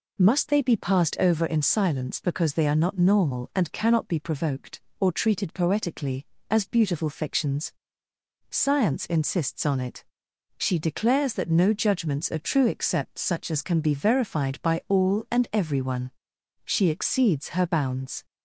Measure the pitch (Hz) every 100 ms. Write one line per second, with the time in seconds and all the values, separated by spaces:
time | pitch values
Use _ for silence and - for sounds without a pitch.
0 | _ - 185 285 - 294 - 226 - 190
1 | 165 - 180 160 165 156 147 226 190 135
2 | 127 - 185 - 160 - 151 151 170 190
3 | 180 208 156 127 127 - 180 - 226 233
4 | - 160 - 143 160 135 - - _ _
5 | 190 - 220 202 170 - 175 208 175 -
6 | 139 131 - - _ 220 - 233 214 160
7 | 156 - 156 - 143 143 - _ _ _
8 | _ _ _ _ _ - - 285 202 135
9 | - 165 151 185 147 - 151 135 127 -
10 | _ _ _ _ _ _ - 170 156 -
11 | 226 277 277 - 170 165 185 220 214 196
12 | 160 143 - 156 - 277 247 - - 165
13 | - - - 180 - 156 - 165 151 143
14 | 208 262 240 156 135 139 165 165 _ 190
15 | 185 202 - 247 240 220 160 139 131 123
16 | 127 _ _ _ _ _ - - 185 160
17 | - - 247 143 - 175 175 160 135 127
18 | 131 - _ _